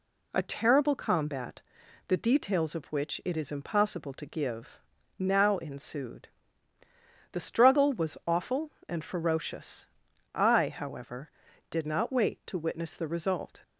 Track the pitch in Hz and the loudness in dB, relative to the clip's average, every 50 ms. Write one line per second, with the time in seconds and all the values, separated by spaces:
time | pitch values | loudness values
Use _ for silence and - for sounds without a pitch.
0 | _ _ _ _ _ _ - - - - - - - 226 254 285 269 294 285 - | _ _ _ _ _ _ -2 -2 -2 -2 -6 0 4 6 6 6 6 4 0 0
1 | - - 185 160 147 151 147 131 123 - - - _ _ _ - - - - - | 0 0 2 2 2 -2 -4 -6 -6 -8 -10 -16 _ _ _ -20 -20 -20 -20 -20
2 | _ - 185 180 - 226 254 285 - - 196 170 160 156 - 160 - - - 143 | _ -2 -2 2 4 2 2 2 2 0 0 2 2 0 -2 -6 -6 -2 -2 -2
3 | 147 - - - - 185 160 156 147 - 151 143 139 - - 208 208 202 - 160 | -2 -2 -6 -6 -4 -4 -2 -2 -4 -4 -6 -6 -6 0 2 2 2 2 0 -8
4 | - 143 131 - 151 135 - 151 147 127 117 113 120 - - - _ _ _ _ | -8 -8 -8 -8 -12 -8 -2 -2 -2 0 -2 -4 -10 -14 -20 -20 _ _ _ _
5 | _ _ _ - 190 185 196 196 202 208 202 - - 151 139 139 - - - 147 | _ _ _ -4 0 2 4 4 4 4 2 0 -2 -8 -8 -10 -10 -6 -6 -6
6 | 135 117 120 120 - - _ _ _ _ _ _ _ _ _ _ - _ _ _ | -6 -6 -8 -12 -16 -20 _ _ _ _ _ _ _ _ _ _ -20 _ _ _
7 | _ _ _ _ - _ - 180 - - - - 240 262 262 294 277 294 254 196 | _ _ _ _ -20 _ -8 -6 -6 -2 4 8 8 8 8 8 4 4 2 0
8 | 165 156 - - _ - 165 175 - - 247 285 320 302 _ _ - - 175 165 | -2 -4 -4 -6 _ 0 0 0 0 0 -2 -2 -2 -6 _ _ -8 -6 -4 -4
9 | - - - 170 160 170 160 160 - - - 78 - - - - - _ _ _ | -4 -4 -6 -2 0 0 0 0 -2 -6 -10 -10 -10 -10 -10 -10 -12 _ _ _
10 | _ _ _ _ _ _ - - 196 226 240 196 156 143 143 - 165 139 139 127 | _ _ _ _ _ _ -2 0 2 4 4 4 2 0 -4 -8 -8 -8 -8 -10
11 | 120 - 127 123 156 - _ _ _ - - _ _ _ - 165 143 151 156 165 | -10 -10 -10 -12 -12 -14 _ _ _ -20 -20 _ _ _ -4 -4 -2 0 -2 -2
12 | 226 - 262 254 220 151 - _ _ - - 170 147 165 - 160 170 - - - | -2 0 0 2 2 0 0 _ _ -8 -6 -4 -2 -2 -2 -2 -6 -6 -4 -6
13 | 165 143 165 170 - 196 185 147 80 - _ - - _ _ | -4 -4 -4 -2 0 -2 -2 -2 -4 -8 _ -20 -20 _ _